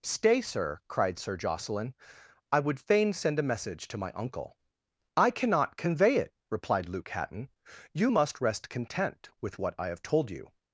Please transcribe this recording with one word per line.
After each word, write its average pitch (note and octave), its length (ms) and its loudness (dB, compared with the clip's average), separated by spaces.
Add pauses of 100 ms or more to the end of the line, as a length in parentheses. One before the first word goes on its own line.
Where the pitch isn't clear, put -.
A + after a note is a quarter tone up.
"Stay, A#3 380 4
Sir," E2 460 -4
cried F#2+ 320 0
Sir G2 180 -4
Jocelyn; G#2 560 -4 (580)
"I D3 80 6
would C#3+ 200 0
fain G#3 340 4
send D3+ 240 0
a D3+ 80 -2
message A2 440 -4
to G#2+ 100 -6
my F#2+ 140 -4
uncle." - 440 -8 (580)
"I G3 140 6
cannot G#3 480 0
convey F3 380 4
it," - 180 -2 (160)
replied F#2+ 400 -2
Luke F2+ 200 -6
Hatton. F2 400 -6 (440)
"You G3+ 160 2
must E3+ 320 2
rest A2 300 0
content - 600 -6 (120)
with - 180 -8
what F#2 180 -2
I F2+ 100 -4
have F2 140 -6
told D3 300 0
you. - 220 -12 (200)